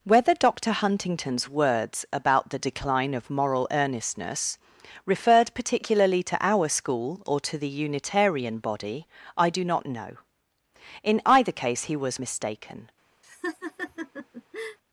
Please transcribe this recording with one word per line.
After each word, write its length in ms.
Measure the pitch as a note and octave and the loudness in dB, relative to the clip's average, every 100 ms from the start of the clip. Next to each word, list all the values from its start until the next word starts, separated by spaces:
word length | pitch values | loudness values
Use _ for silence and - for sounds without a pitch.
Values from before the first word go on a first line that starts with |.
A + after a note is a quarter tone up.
Whether 300 | G3 A3+ B3 | 6 6 6
Doctor 380 | F4 B3+ - A3+ | 4 2 2 -4
Huntington's 760 | G#3 G3+ G3+ F3+ E3+ C#3 B2 C3+ | 0 0 0 -2 -4 -4 -4 -4
words 580 | C#3+ C#3+ A#2 G2+ - - | 2 2 2 -2 -8 -6
about 380 | C#3 C#3 C3 - | 0 2 2 2
the 80 | C3+ | -6
decline 560 | C3+ - C#3+ C3 C#3 | -6 -4 0 0 0
of 160 | C3 - | -4 -4
moral 380 | C#3 C#3 C3 B2+ | -2 0 0 0
earnestness" 880 | D3 C#3+ B2 - - E2+ - - - _ _ - - | 0 0 -2 -6 -6 -8 -6 -6 -8 _ _ -20 -14
referred 480 | - F#3+ - A#3 A#3 | -4 0 6 6 6
particularly 720 | - - A#3+ - G#3 G3 F3+ | -4 -4 -4 0 4 4 2
to 200 | - - | 0 -2
our 260 | F#3 G#3+ D3+ | 2 2 2
school 520 | - - A#2+ B2 F3+ - | -2 -2 -2 -4 -8 -2
or 120 | C#3+ | -2
to 180 | - D3+ | -2 -6
the 80 | C#3+ | -6
Unitarian 920 | C#3+ D3+ C#3+ - G3+ G3+ D3 A#2+ A2 | -4 -4 -4 -2 2 2 2 -4 -4
body, 480 | A2+ G#2+ G2+ B2+ - - - - | -4 -4 -6 -8 -12 -20 -8 0
I 140 | F3 | 2
do 120 | F3+ | 2
not 220 | F3 E3+ | -2 -2
know. 320 | - A#2+ F#2+ - _ _ _ _ _ _ - - | -2 -8 -10 -16 _ _ _ _ _ _ -20 -6
In 180 | G#3 A3 | 0 2
either 280 | - C4 G3 | 6 6 4
case 320 | - C3 A#2+ | -2 -2 -2
he 120 | - | -4
was 240 | D3+ C3+ A#2+ | -4 -4 -4
mistaken. 760 | B2+ - A2 A2 - - - _ _ _ _ - F4+ D#4+ F4+ - - - D#4+ C4+ - A#3+ _ G#4 A4 G#4+ _ | -8 -6 -6 -8 -14 -18 -18 _ _ _ _ -10 -10 -8 -14 -12 -14 -12 -14 -14 -18 -20 _ -14 -14 -16 _